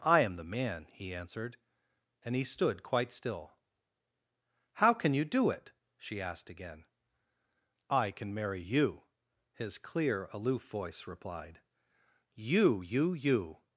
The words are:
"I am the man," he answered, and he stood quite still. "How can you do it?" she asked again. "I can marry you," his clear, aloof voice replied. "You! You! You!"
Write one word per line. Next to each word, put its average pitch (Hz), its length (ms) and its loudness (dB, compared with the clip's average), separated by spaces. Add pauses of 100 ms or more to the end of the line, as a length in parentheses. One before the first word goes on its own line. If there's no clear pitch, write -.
"I 165 180 8
am 98 140 2
the 85 80 -8
man," 90 480 -4
he 92 220 -10
answered, 110 440 -8 (640)
and 120 120 -2
he 131 80 0
stood 131 380 0
quite 123 300 0
still. 90 460 -8 (1160)
"How 233 200 6
can 160 200 2
you 147 120 2
do 220 240 2
it?" - 220 -6 (260)
she 104 240 -8
asked 90 280 -8
again. 85 360 -14 (1040)
"I 120 220 2
can 101 220 -6
marry 101 260 -4
you," 104 440 0 (500)
his 107 240 -6
clear, 117 540 -2
aloof 113 360 -2
voice 92 400 -8
replied. 85 540 -12 (720)
"You! 123 480 4
You! 135 320 0
You!" 123 440 0 (200)